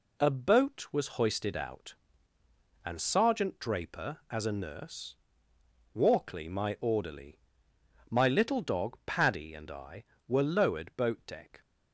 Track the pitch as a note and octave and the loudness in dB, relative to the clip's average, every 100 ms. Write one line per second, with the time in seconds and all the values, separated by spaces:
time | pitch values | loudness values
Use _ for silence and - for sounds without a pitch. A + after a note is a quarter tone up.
0 | _ _ D3 C3+ B2 A#3 C#4 - - D3 | _ _ 2 2 6 6 6 -4 -4 -4
1 | - - A2+ - G#2 D#2+ C2 C2 - - | -4 0 0 2 -4 -4 -6 -10 -18 -20
2 | _ _ _ _ _ _ _ _ E2+ E2 | _ _ _ _ _ _ _ _ -10 -6
3 | - F#3+ A3+ A3+ G3+ - A#2+ F#2+ E2+ - | 0 4 4 4 -2 -4 -4 -4 -4 -8
4 | G2 D#3+ _ A2+ G#2+ G#2 E2 D2 E3 - | -8 -10 _ -4 -2 -2 -6 -8 -12 -12
5 | - - _ _ _ _ _ _ _ G#2 | -14 -18 _ _ _ _ _ _ _ 2
6 | E3+ A3+ - F2 D#2+ G2 G#2 G2+ A#2+ A2 | 4 4 0 -10 -6 -2 -2 -2 0 0
7 | E2+ C#2+ C#2+ - _ _ _ _ _ _ | -2 -10 -16 -20 _ _ _ _ _ _
8 | - A#2 C3 D3 A3+ A#3 - F#2 F#2+ - | -2 2 4 4 0 -2 -2 -2 -2 -8
9 | - - D3 F2+ D#2 D#2 D#2 C#2+ C2+ F#2+ | -8 2 2 0 -10 -12 -12 -12 -12 -16
10 | - _ - B2+ C#3+ F3+ E3 D#2+ E2 - | -18 _ -2 0 2 2 2 0 -6 -2
11 | A#2 A2 - D#2+ - - _ _ _ | -2 -2 -10 -16 -16 -20 _ _ _